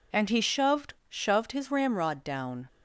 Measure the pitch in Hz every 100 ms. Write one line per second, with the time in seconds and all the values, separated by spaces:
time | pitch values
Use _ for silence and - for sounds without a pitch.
0 | _ 208 202 233 208 - 269 294 285 -
1 | _ - - 208 226 277 262 277 269 208
2 | 160 143 147 135 131 123 127 _